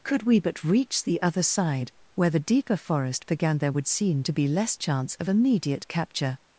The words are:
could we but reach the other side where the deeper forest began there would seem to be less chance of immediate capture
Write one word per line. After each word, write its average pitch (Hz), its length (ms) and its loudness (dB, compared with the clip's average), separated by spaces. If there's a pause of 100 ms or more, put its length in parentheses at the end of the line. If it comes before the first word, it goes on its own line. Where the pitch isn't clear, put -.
could 269 200 -2
we 226 160 6
but 170 240 -4
reach 208 400 0
the 180 180 -2
other 180 220 0
side 143 480 -2 (240)
where 175 140 2
the 160 100 2
deeper 233 360 0
forest 131 500 -2
began 156 340 0
there 143 120 0
would 139 160 -2
seem 170 360 0
to 156 100 -2
be 147 140 2
less 185 280 0
chance 135 400 -2
of 175 140 -4
immediate 208 600 2
capture 139 520 -4 (180)